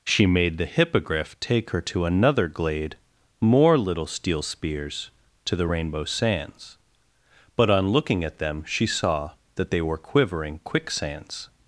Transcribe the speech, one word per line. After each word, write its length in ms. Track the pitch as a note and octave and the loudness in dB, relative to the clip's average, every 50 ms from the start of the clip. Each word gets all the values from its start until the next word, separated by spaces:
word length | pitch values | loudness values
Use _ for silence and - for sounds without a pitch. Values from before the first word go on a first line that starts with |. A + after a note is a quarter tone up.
| _ | _
She 200 | - - - G#2+ | 0 4 4 6
made 320 | F#2 F2+ F2+ F2 F2 E2 | 6 6 4 2 0 0
the 80 | D#2+ E2+ | -4 -6
Hippogriff 720 | - - - E3+ E3 - - - - D#2+ D#2 D#2 - - _ | -2 0 0 0 2 2 -2 0 0 -4 -4 -4 -6 -8 _
take 300 | - - B2 A#2 A2 - | -4 0 0 0 0 -2
her 100 | - F2 | -4 -4
to 240 | - - - F#2 E2+ | -4 -2 -2 -2 0
another 420 | E2+ F2+ F#2 A2 C#3 D3 A#2+ F#2 | 2 2 4 4 4 4 2 -2
glade 500 | D#2+ D2+ - E2 D#2+ D2+ D2+ D#2 D2+ - _ _ _ _ _ _ _ _ _ | -2 -2 -4 -2 -2 -2 -2 -6 -6 -10 _ _ _ _ _ _ _ _ _
more 380 | A2+ A2 A#2+ C3+ D3+ E3 E3 | 2 4 6 6 6 6 4
little 300 | C#3 G#2 F#2 F2 E2 D#2+ | 4 2 -2 -2 -4 -4
steel 340 | - - - - F#2+ E2+ D2+ | -6 -8 -6 -2 -2 -2 -2
spears. 720 | D2 - - _ - D#2+ D2+ D2 D2 D2 - - - - _ _ _ _ _ _ _ | -2 -6 -8 _ -6 -6 -4 -6 -6 -8 -10 -10 -12 -14 _ _ _ _ _ _ _
To 100 | - - | -6 -2
the 120 | F2 F2 | -2 0
rainbow 380 | E2 E2+ E2 E2 D#2+ D2+ D#2 D2+ | -2 0 -2 -4 -4 -4 -6 -6
sands 760 | - - - A#2 A2+ G2+ D#2+ C#2+ - - - - - - _ _ _ _ _ _ _ _ _ _ _ _ _ _ _ _ - | -6 -4 -2 0 0 0 -2 -4 -10 -14 -20 -20 -20 -20 _ _ _ _ _ _ _ _ _ _ _ _ _ _ _ _ 2
but 100 | A#2 G#2 | 4 6
on 200 | G2+ F#2+ F#2+ G2 | 6 4 4 4
looking 340 | G#2+ D3 - - A#2+ F2 E2 | 2 2 2 2 0 0 0
at 160 | D#2 - - | -4 -4 -4
them 240 | D#2 D2+ D2+ D2+ D#2 | -6 -4 -4 -6 -8
she 240 | - - - A#2 | -8 -2 -2 -2
saw 440 | G#2+ - - - F#2 D#2+ D2 D2 D#2 - _ _ _ _ | -2 0 0 0 0 0 0 -4 -8 -12 _ _ _ _
that 120 | - F#2 - | -6 -2 0
they 120 | F#2+ E2+ | 0 0
were 160 | E2 D#2+ D#2+ | 0 0 -4
quivering 640 | D#2 - - - C#3+ C3+ F#2 F2+ D#2+ D#2 D2+ D#2 D#2+ _ | -4 -8 2 2 2 4 4 0 -4 -4 -6 -8 -10 _
quicksands. 840 | - - - - - - - - D2 D2 D2 - - - - - - _ _ _ | -4 -4 -4 -2 -2 -6 -6 -6 -6 -8 -10 -14 -14 -14 -16 -16 -18 _ _ _